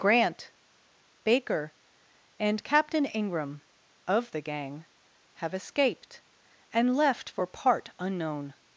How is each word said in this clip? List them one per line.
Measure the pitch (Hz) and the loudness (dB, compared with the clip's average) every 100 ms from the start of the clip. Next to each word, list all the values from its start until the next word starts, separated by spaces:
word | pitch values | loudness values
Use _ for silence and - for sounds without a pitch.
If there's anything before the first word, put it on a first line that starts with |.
Grant, | 196 240 196 - - _ _ _ _ _ _ _ | 4 4 2 -2 -18 _ _ _ _ _ _ _
Baker, | - 254 - 175 156 _ _ _ _ _ _ _ | 2 2 2 -4 -4 _ _ _ _ _ _ _
and | 208 214 | -2 -2
Captain | - 294 311 311 | 2 2 2 -2
Ingram, | 285 220 208 175 143 143 _ _ _ _ - | -2 -2 -2 -2 -4 -8 _ _ _ _ -2
of | 208 233 | 0 0
the | 156 | -8
gang, | 151 147 139 143 165 _ _ _ _ | -6 -8 -8 -10 -16 _ _ _ _
have | - 165 | -10 -8
escaped, | 190 - - 277 - - - _ _ _ _ _ | -6 -6 0 0 0 -16 -20 _ _ _ _ _
and | 233 247 254 | 0 2 4
left | 302 269 - | 2 2 -6
for | - 180 | -6 -6
part | - 262 170 - - | 0 2 2 -2 -8
unknown. | 185 185 160 147 143 - _ | -4 -2 -4 -4 -8 -14 _